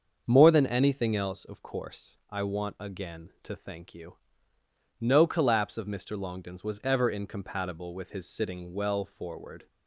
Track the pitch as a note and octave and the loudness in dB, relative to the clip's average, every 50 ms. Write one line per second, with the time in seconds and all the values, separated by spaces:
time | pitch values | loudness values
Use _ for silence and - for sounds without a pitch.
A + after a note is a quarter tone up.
0 | _ _ _ _ _ - A#2+ C3 D3+ E3 D#3+ D#3 C#3 - A#2 B2+ C3+ C#3+ C3+ - | _ _ _ _ _ 6 8 10 10 10 10 8 4 4 2 2 2 2 2 2
1 | A#2+ A2+ A2 G2+ G2+ G2 F#2+ - - - G2+ - - - - F#2 E2 E2 - - | 0 0 2 0 0 -2 -4 -8 -10 -14 -14 -14 -14 -8 -8 -8 -8 -8 -12 -14
2 | - - - _ _ _ G#2 G2+ G2+ G2+ G2 G#2 G#2 G2+ - - G2+ G2+ F#2+ F#2 | -16 -18 -20 _ _ _ -6 -4 -2 -2 -2 -2 -2 -4 -6 -8 -10 -10 -8 -8
3 | F#2+ E2+ E2 E2 E2 E2+ _ _ - - G2+ - - - E2+ E2+ F2+ - - E2+ | -8 -8 -8 -12 -14 -16 _ _ -10 -10 -10 -10 -8 -12 -12 -12 -14 -16 -16 -14
4 | E2 F2 - _ _ _ _ _ _ _ _ _ _ _ _ _ _ _ _ _ | -14 -16 -16 _ _ _ _ _ _ _ _ _ _ _ _ _ _ _ _ _
5 | A2+ A#2+ C3+ D3 E3+ D#3+ - E3+ D3 B2 A2+ A2 G#2 - - A#2 G2+ G2+ G2+ F#2+ | 2 4 6 6 6 6 4 2 2 4 4 2 0 -2 -4 -8 -6 -4 -6 -6
6 | - - G#2+ G2+ F#2+ F#2 F2+ F#2 F2+ F#2 F2+ F2+ - G#2+ G#2 G2+ - C3 C3+ B2+ | -6 -6 -6 -4 -4 -6 -6 -8 -10 -10 -12 -8 -6 -6 -6 -4 -2 0 2 2
7 | B2+ A#2 G2 G#2 G2+ - - G2+ F#2+ - - G2 F#2 F#2 E2+ D#2+ F2+ F2 F2 F#2 | 2 0 0 -2 -6 -6 -6 -8 -8 -6 -4 -4 -4 -4 -6 -6 -8 -8 -8 -8
8 | F2+ - - G2 F2 - - - A2 F#2 F2+ F2+ F2 F2 F2 G2 G2+ G#2 G2+ G2+ | -10 -8 -8 -8 -8 -8 -4 -4 -4 -4 -4 -8 -10 -8 -4 -2 0 0 0 0
9 | G2 - - - F#2 F2 D#2+ E2 E2 - E2 E2+ - _ _ _ _ | -2 -6 -8 -10 -8 -8 -8 -10 -12 -12 -14 -16 -18 _ _ _ _